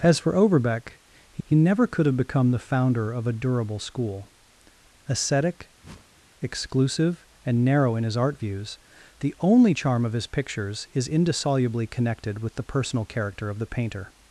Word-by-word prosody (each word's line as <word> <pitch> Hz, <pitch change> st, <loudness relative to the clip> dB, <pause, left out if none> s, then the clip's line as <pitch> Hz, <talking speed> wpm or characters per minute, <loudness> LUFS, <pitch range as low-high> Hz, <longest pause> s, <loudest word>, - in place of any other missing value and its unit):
As 170 Hz, -2 st, +7 dB
for 160 Hz, +4 st, 0 dB
Overbeck, 140 Hz, -, +3 dB, 0.3 s
he -, -, -10 dB
he 150 Hz, -, +2 dB
never 190 Hz, +10 st, +6 dB
could 165 Hz, -6 st, 0 dB
have 135 Hz, -3 st, +2 dB
become 130 Hz, 0 st, +2 dB
the 125 Hz, -, +1 dB
founder 125 Hz, -3 st, 0 dB
of 120 Hz, 0 st, -6 dB
a 120 Hz, -, 0 dB
durable 115 Hz, -2 st, -2 dB
school. 100 Hz, -3 st, -7 dB, 0.8 s
Ascetic, 140 Hz, +7 st, 0 dB, 0.7 s
exclusive, 160 Hz, +6 st, -1 dB, 0.2 s
and 120 Hz, -1 st, +2 dB
narrow 135 Hz, -4 st, +3 dB
in 115 Hz, -, -1 dB
his 115 Hz, 0 st, -2 dB
art 135 Hz, +4 st, 0 dB
views, 105 Hz, -2 st, -8 dB, 0.4 s
the 140 Hz, +1 st, -2 dB
only 220 Hz, +3 st, +7 dB
charm 125 Hz, -6 st, +1 dB
of 115 Hz, -, -3 dB
his 115 Hz, -6 st, -3 dB
pictures 110 Hz, -5 st, -5 dB
is 130 Hz, -3 st, -1 dB
indissolubly 135 Hz, -8 st, +1 dB
connected 115 Hz, -2 st, -4 dB
with 115 Hz, -, -7 dB
the -, -, -6 dB
personal 130 Hz, -4 st, -2 dB
character 105 Hz, -1 st, -6 dB
of 105 Hz, +1 st, -7 dB
the 115 Hz, -, -5 dB
painter. 105 Hz, -5 st, -6 dB
125 Hz, 165 wpm, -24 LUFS, 110-145 Hz, 0.8 s, As